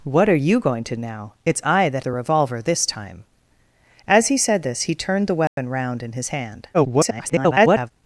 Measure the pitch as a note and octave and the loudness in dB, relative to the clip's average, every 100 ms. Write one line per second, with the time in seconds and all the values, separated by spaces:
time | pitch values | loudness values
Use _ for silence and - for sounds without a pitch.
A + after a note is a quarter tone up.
0 | C#3+ C#3+ G#3+ D#3+ C#3+ A#3+ D3+ A#2 A2+ A#2 | 0 2 4 4 4 2 2 -2 -6 -8
1 | A#2 A2 G#2 _ - D3+ C#3+ F#3 F3 C3 | -8 -10 -14 _ -2 -2 0 2 2 0
2 | C3 B2 A#2+ D#3 C3+ A#2+ A#2 E3+ - - | -4 -4 0 2 2 -2 -2 -2 -2 -6
3 | G2 F2 - _ _ _ _ _ _ _ | -14 -16 -20 _ _ _ _ _ _ _
4 | - G#3 A3+ C#4 - G#3 C#3+ A#2+ - D#3+ | 2 4 4 0 0 0 -2 -4 -4 -4
5 | - F#3+ G3+ E3+ D#3 - B2 C3 B2+ A#2+ | -2 -2 0 0 0 -2 -6 -4 -4 -6
6 | A#2 A#2 B2 D3 A2+ A2 - F3+ C3+ B2 | -8 -8 -6 -8 -8 -14 -4 0 2 2
7 | - A#2 - - F#3 D3+ A#3 C3+ A#2+ _ | 0 -4 -2 0 2 6 6 4 0 _